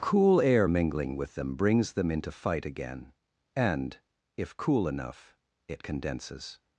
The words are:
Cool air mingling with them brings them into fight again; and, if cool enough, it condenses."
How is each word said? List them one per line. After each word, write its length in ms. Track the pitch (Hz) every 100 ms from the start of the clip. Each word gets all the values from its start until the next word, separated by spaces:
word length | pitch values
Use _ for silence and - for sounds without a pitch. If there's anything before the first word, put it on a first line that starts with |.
Cool 400 | - 202 196 185
air 260 | 135 120
mingling 520 | 92 87 82 76 69 67
with 180 | 69
them 200 | - 67
brings 380 | 67 101 117 107
them 180 | - 85
into 200 | 80 80
fight 340 | - - 80
again; 480 | 76 69 64 65 58 _ _ _ _
and, 420 | - 117 73 65 - _ _ _ -
if 180 | 92
cool 320 | - - 135 85
enough, 480 | 69 62 - - _ _ _ -
it 160 | 80
condenses." 800 | - 71 73 62 - 71 - - _